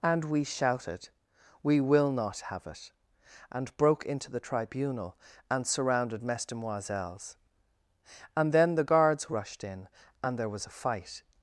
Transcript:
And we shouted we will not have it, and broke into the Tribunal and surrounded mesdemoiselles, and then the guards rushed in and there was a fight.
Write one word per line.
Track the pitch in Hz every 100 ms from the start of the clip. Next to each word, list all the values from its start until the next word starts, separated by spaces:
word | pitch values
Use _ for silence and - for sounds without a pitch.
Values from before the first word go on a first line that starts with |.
And | 170 170
we | 156 151
shouted | 139 - 131 127 - 87 - _ _ _ _ _
we | 147 147
will | 135 147 143
not | 131 104 -
have | - 92 82
it, | 76 - _ _ _ _ - -
and | 127 127 -
broke | 151 151
into | - 139 -
the | 123
Tribunal | - 123 110 131 139 123 90 - - - _
and | 131
surrounded | 123 - 131 123 120 107
mesdemoiselles, | 120 117 - 117 113 104 98 101 90 90 - - _ _ _ _ _ _ _ - -
and | - 156
then | 156 170
the | 165
guards | 143 160 156 147 -
rushed | 110 101 -
in | 101 95 95 _ - _
and | 131 120
there | 110
was | 104
a | 92
fight. | - 127 107 85 - _ _